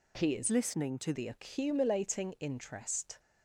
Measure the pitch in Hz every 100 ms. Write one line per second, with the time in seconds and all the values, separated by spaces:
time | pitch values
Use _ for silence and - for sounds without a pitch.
0 | _ - 160 123 - 233 - 160 143 131
1 | - 131 113 - - - 285 285 254 196
2 | 202 - 185 - 147 127 - 101 - -
3 | - - _ _